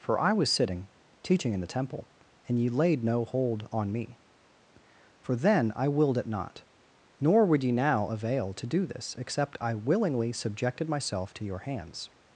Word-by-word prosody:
For - - 0
I 210 - +4
was 170 - +3
sitting 90 +1 +1 0.3
teaching 175 - +1
in 95 - -2
the 90 +4 -7
temple 130 +1 -5 0.4
and 120 - 0
ye 120 +1 +2
laid 150 +1 +2
no 115 +1 +1
hold 115 -3 -2
on 105 -3 -1
Me, 115 +1 -6 1.0
for 130 - -2
then 125 - +4
I 130 +3 0
willed 145 -3 +3
it 125 - -1
not, 105 -5 -6 0.6
nor 200 +10 +6
would 150 -7 +3
ye 125 - +2
now 125 -4 +2
avail 115 -1 -2
to 100 - -8
do 175 +8 0
this, 120 -6 -8
except 145 +3 -3
I 115 0 -2
willingly 130 - +1
subjected 125 +7 -3
Myself 120 -10 -3
to 105 - -9
your 95 -2 -7
hands. 135 +3 -8
125 Hz, 180 wpm, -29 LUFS, 110-145 Hz, 1.0 s, nor